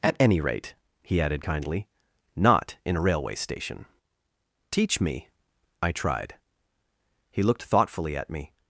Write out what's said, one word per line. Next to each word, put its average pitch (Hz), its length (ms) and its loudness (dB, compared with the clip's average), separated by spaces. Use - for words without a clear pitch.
At 160 160 2
any 104 220 6
rate,' 62 340 -4
he 87 180 0
added 76 220 -2
kindly, 80 460 -4
'not 101 480 4
in 87 120 0
a 82 60 0
railway 78 340 0
station.' - 520 -10
'Teach - 300 0
me!' 76 280 -2
I 85 100 0
tried. 65 420 -4
He - 120 -2
looked 110 200 2
thoughtfully 87 540 0
at - 140 -8
me. 76 220 -8